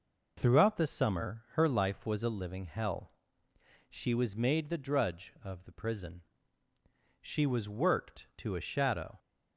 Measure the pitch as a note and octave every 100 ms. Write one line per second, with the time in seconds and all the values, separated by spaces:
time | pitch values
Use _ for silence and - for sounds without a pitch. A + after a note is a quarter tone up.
0 | _ _ _ - B2 C3 G#3 - D#3+ -
1 | A#2 F#2+ A2 A2 _ - D#3+ A#2 F#2+ G2
2 | A2 G#2+ A#2 G#2+ F2+ F#2 F2+ A2+ A2 F2
3 | G2 _ _ _ _ _ _ - _ -
4 | B2 A#2+ A#2+ G2+ A#2+ D#3+ D3+ E3 C3+ C#3+
5 | G#2 E2+ - - G2 F#2 - - A2+ G#2+
6 | F2 F2 _ _ _ _ _ _ _ _
7 | _ _ - - D3 B2 G#2 G#2+ F3 B2+
8 | - - - - A2+ F2+ - - C3+ F#2
9 | - - _ _ _